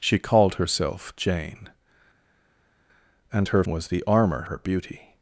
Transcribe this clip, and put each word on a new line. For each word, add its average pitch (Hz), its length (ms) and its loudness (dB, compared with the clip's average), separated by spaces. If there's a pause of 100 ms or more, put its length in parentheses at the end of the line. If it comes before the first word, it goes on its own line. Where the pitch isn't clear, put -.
She - 160 0
called 101 380 4
herself - 600 -4
"Jane" - 540 -6 (1600)
and 101 160 2
her 95 180 4
was 82 220 -4
the 87 220 -2
armor 104 360 2
her 78 120 -10
beauty. - 680 -6